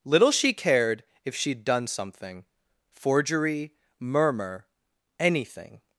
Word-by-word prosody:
Little 160 - +6
she 280 -2 +4
cared 115 - +1 0.2
if 130 - -7
she'd 130 -6 -3
done 120 +2 0
something 95 -4 -9 0.4
forgery, 150 +2 -1 0.2
murmur, 125 -9 -1 0.5
anything. 160 -8 -2
135 Hz, 100 wpm, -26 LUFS, 110-155 Hz, 0.5 s, Little